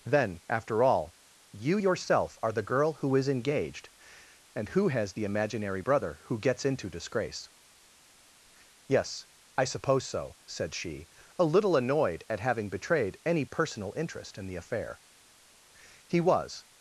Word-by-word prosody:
"Then, 100 - +2
after - - 0
all, - - +4 0.4
you 140 - 0
yourself 195 -4 +2
are 110 0 0
the 115 0 -1
girl 145 +9 +2
who 135 -3 +1
is 135 0 +3
engaged, 140 +1 -1 0.7
and 110 - -5
who 190 +2 +3
has 105 - 0
the 110 - -3
imaginary 105 -1 -2
brother 140 +9 +1
who 125 - -3
gets 125 +5 +1
into 130 -8 -2
disgrace?" 85 0 -5 1.4
"Yes, - - +1 0.3
I - - +5
suppose 135 -2 +1
so," - - -6
said - - -5
she, - - -7 0.3
a 180 - +7
little 185 +3 +5
annoyed 125 - +2
at 110 -2 -3
having 115 -5 0
betrayed 95 - 0
any 160 -4 +2
personal 165 -2 -3
interest 160 -6 -6
in 100 -3 -10
the 90 -1 -8
affair. 85 - -6 1.1
He 175 - +3
was 185 +2 +2
130 Hz, 145 wpm, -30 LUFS, 105-150 Hz, 1.4 s, a